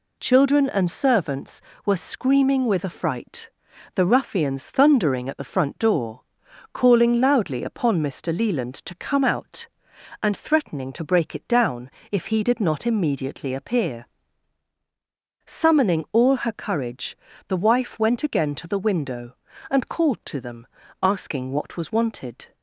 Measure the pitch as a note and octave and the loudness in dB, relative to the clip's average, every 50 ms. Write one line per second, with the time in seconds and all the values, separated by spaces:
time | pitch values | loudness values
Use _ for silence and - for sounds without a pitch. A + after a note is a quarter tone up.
0 | _ _ _ _ - - B3 C4 C#4 C4+ C#4+ D4 C#4 C4 - - F3+ E3+ - - | _ _ _ _ 0 4 4 4 6 4 2 2 2 0 0 0 -2 -2 -2 -2
1 | - C4+ B3 G3+ D3 - C3+ C3+ - - - - _ - - - _ G#3 G3 E3+ | 0 2 2 2 0 -2 -6 -6 -6 -12 -16 -18 _ -20 -20 -6 _ -2 -2 -2
2 | - - - _ - C4 C#4 C#4 C4+ C4 C#4 C4 C4 A#3+ G3+ F3+ - F3 - - | -2 -8 -8 _ 0 2 2 4 4 2 2 0 0 0 0 -2 -2 -6 -6 -4
3 | - D#3 B2+ B2 - _ - - - - _ _ _ _ _ - - - _ - | -4 -2 -2 -4 -8 _ -12 -12 -12 -12 _ _ _ _ _ -20 -20 -6 _ 0
4 | F3+ F3+ A3+ C4+ B3+ - - F#3+ D3+ C#3 C3+ C3+ - - - - C#4 D4+ D4+ A#3+ | 2 4 4 2 2 0 -2 0 0 0 -2 -4 -6 -4 2 4 6 6 6 4
5 | F#3+ D3 C3 B2 B2 C3 - - C3+ - - G3 D#3 C#3+ - _ - A3+ G3 C#3+ | 4 2 0 0 -4 -6 -8 -8 -10 -2 0 0 0 0 0 _ 0 2 2 2
6 | A#2 A2+ A2+ - _ _ _ _ _ _ - - - _ _ - - B3 A#3+ A#3 | -2 -4 -8 -14 _ _ _ _ _ _ -20 -20 -20 _ _ 2 6 6 6 6
7 | A#3 A#3 A#3+ A#3 B3 C4+ D4 B3+ F#3 - - - - - _ - - G#3 G3+ E3 | 6 4 4 2 2 4 2 2 2 0 -4 -4 -4 -8 _ -2 0 2 2 2
8 | D3+ C#3 - - - F3 E3 F3+ A#3 A3 F3+ C#3 A#2+ B2 C3 - _ - E3+ _ | 0 -2 -4 -4 -4 -4 -2 0 0 0 0 -2 -4 -4 -8 -8 _ -10 -12 _
9 | - - C#4+ C#4+ C#4 A3 C#3+ A#2 - _ - - - _ _ _ _ _ _ - | -6 -2 0 0 2 0 0 -2 -6 _ -12 -12 -12 _ _ _ _ _ _ -20
10 | - - - - - G#3 G3+ - - - D4+ D#4 - - - C#3 C3 C3 C3 - | -20 -20 -10 -4 -2 -2 -2 -4 -2 0 0 0 0 -2 -8 -8 -8 -8 -8 -8
11 | E3 - F3+ F3 D#3+ _ - G#3 _ _ A#3+ A#3+ A#3 D#3+ B2 A#2+ B2 C3+ _ - | -2 2 2 2 2 _ -8 -12 _ _ 2 2 2 0 -2 -6 -10 -14 _ -20
12 | - _ - F3 - - A3 A3 G#3+ A#3 B3 - G#3 E3 D#3 - - A#3 A#3 G#3+ | -8 _ -4 -4 -2 0 -2 0 2 0 0 2 2 0 0 0 -2 -2 0 0
13 | F#3 D3+ C#3 C3 C3 C3+ - - - C3+ B2+ C3+ _ - A#3 B3 G#3 D3+ A#2+ A#2 | 0 0 0 -2 -4 -8 -8 -6 -6 -6 -6 -6 _ -2 -2 0 0 -2 -4 -8
14 | A#2 _ _ _ _ _ _ _ _ _ _ _ _ _ _ _ _ _ _ _ | -14 _ _ _ _ _ _ _ _ _ _ _ _ _ _ _ _ _ _ _
15 | _ _ _ _ _ _ _ _ _ - - - - D#4+ D#4+ D4 A#3+ G3 E3+ D#3 | _ _ _ _ _ _ _ _ _ -16 -6 2 4 4 4 4 4 4 2 0
16 | - _ - A#3 A#3+ C4 C4+ B3 - A#3+ - - - - G3 D3 B2+ A#2+ B2+ - | -2 _ 2 4 4 4 2 2 -2 -6 -6 -6 -6 -4 -2 -2 -2 -4 -6 -8
17 | - - - _ _ - - - _ _ F#3+ F3 F#3 G#3+ A#3+ B3+ B3 - - - | -12 -12 -12 _ _ -20 -20 -20 _ _ -4 2 2 2 2 2 0 -4 -4 0
18 | A3 A3 B3 - - C#4+ - F#3+ D#3 D3 D3 - - E3+ G3+ G3 F#3 A3 G3 E3 | 0 0 2 0 -2 -2 0 0 0 0 -2 -6 -6 -6 -6 -2 0 0 0 0
19 | C#3+ C3+ B2 A#2+ A#2+ A#2+ - _ _ _ - - - - - C4+ - _ - - | -2 -4 -6 -8 -10 -14 -16 _ _ _ -20 -20 -6 0 0 0 0 _ -2 0
20 | E4 D4+ A3 - _ - - C3+ A#2+ B2 A#2 A#2 A#2+ _ _ _ - - - _ | 2 2 2 -2 _ -8 -8 -6 -6 -6 -10 -10 -16 _ _ _ -20 -20 -6 _
21 | - F#3 G3+ F#3 - - - C3 B2+ C3 C3 C#3+ - - - - E3 - - A3+ | 0 0 0 0 -6 -6 -6 -4 -4 -2 -4 -4 -4 -4 -8 -8 -8 -2 0 0
22 | A#3 A3+ - - - B2 A#2 - - - _ _ | 0 0 -4 -6 -10 -10 -10 -12 -20 -20 _ _